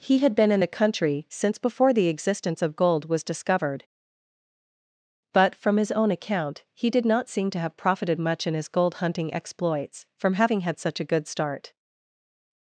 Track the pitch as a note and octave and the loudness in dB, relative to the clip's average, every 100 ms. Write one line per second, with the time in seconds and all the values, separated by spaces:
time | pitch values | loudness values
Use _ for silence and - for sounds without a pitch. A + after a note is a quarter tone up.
0 | - C4+ C#4 G#3 G#3+ G3+ F3+ - G#3+ G#3 | 2 2 4 4 4 4 0 0 0 2
1 | D#3+ C#3+ - - G3+ G#3 B3 - C4 A#3 | -2 -2 -6 -2 -2 0 -4 2 4 4
2 | E3+ D#3 - G3+ F3+ E3 D#3+ D3+ F3+ D#3+ | 2 0 -4 -2 -4 -2 -4 2 2 2
3 | D#3 D#3+ - E3 - F#3 D3 C#3 - _ | 0 -4 -4 -6 -2 0 0 -6 -12 _
4 | _ _ _ _ _ _ _ _ _ _ | _ _ _ _ _ _ _ _ _ _
5 | _ _ _ F#3+ F#3+ - G#3+ G#3 G#3 A3 | _ _ _ 2 2 2 0 0 0 0
6 | A3 F3+ - G3 D3 - _ _ A#3+ B3 | 0 -2 -4 -4 -4 -8 _ _ 0 2
7 | A3+ A3 B3 - G3 F3+ E3 - F#3+ F#3+ | 2 0 -2 -4 -2 -2 -6 -2 -2 0
8 | F3+ E3 E3 E3 F3 D#3 D3+ F3+ F3 E3 | -2 0 -2 -2 -2 -4 -2 0 0 0
9 | E3+ E3+ D#3+ E3+ - - F3 D3+ C#3 - | -4 -2 -4 -6 -10 -6 -2 -2 -6 -14
10 | - _ F#3+ F#3+ A3+ G#3 F3 D#3 E3+ - | -20 _ -2 2 2 2 -2 -2 -4 -4
11 | D#3+ D#3+ D#3 - D3+ C#3 - _ _ _ | -2 -2 -2 -4 -4 -4 -10 _ _ _
12 | _ _ _ _ _ _ | _ _ _ _ _ _